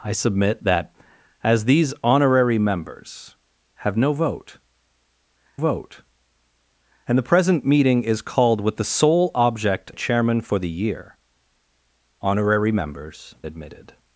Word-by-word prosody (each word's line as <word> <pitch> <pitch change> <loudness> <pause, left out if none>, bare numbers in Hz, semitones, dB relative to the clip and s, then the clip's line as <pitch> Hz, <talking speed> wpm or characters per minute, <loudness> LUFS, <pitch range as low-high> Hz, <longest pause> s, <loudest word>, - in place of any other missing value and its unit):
I 105 - -6
submit 105 -1 -1
that 90 -4 0 0.5
as 115 -1 +2
these 140 +2 +3
honorary 125 -2 +3
members 100 -6 -5 0.4
have 105 0 -4
no 135 +6 +2
vote 160 +2 -5 1.0
vote - - -4 1.1
and 125 +1 +2
the - - -1
present 175 +4 +2
meeting 135 -4 +3
is 110 -1 -2
called 115 -2 +1
with 110 +1 -2
the 110 - -3
sole 170 +8 +3
object 110 -5 -1
a - - -21
chairman 115 -1 0
for 105 -3 -2
the 90 -2 -5
year, 100 +6 -6 1.0
honorary 105 +2 +1
members 75 -6 -7
admitted." 80 -1 -15
110 Hz, 125 wpm, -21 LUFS, 100-130 Hz, 1.1 s, these